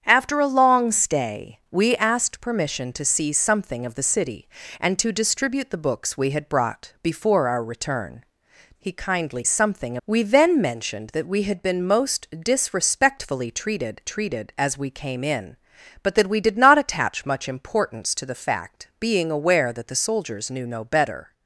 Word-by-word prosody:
After 265 +4 +5
a 285 - +4
long 255 -3 +5
stay, 120 - 0
we 215 +7 +3
asked 235 +2 +1
permission 150 - -3
to 145 - -8
see 150 +1 +3
something 185 - +1
of 120 - -9
the 135 - -7
city, - - 0 0.3
and 180 +3 0
to 230 +4 +2
distribute 265 +5 0
the 195 - -5
books 150 -5 -3
we 135 0 -1
had 150 +1 -5
brought, 120 0 -2
before 170 0 +1
our 120 -1 -1
return. 115 +1 -7 0.5
He 190 - -8
kindly 165 -10 -4
something. 185 - +1
We 225 +2 +2
then 295 - +6
mentioned 110 - -5
that 160 +5 -4
we 200 +3 -1
had 200 -3 -4
been 180 -1 -2
most 235 +7 +1
disrespectfully 190 - +1
treated 205 - -5
treated 200 - -6
as 140 -1 0
we 140 -1 -6
came 130 -1 -8
in, 130 - -4 0.5
but 195 - 0
that 210 -3 +4
we 215 0 0
did 225 0 +1
not 275 +4 +10
attach 285 - -1
much 135 -1 -3
importance 130 - -3
to - - -5
the - - -8
fact, - - -6
being 195 -8 0
aware 150 -4 +2
that 120 0 -12
the 130 - -8
soldiers 135 - -2
knew 130 -1 -7
no 115 -2 -8
better. 150 +6 -1
170 Hz, 170 wpm, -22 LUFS, -, 0.5 s, not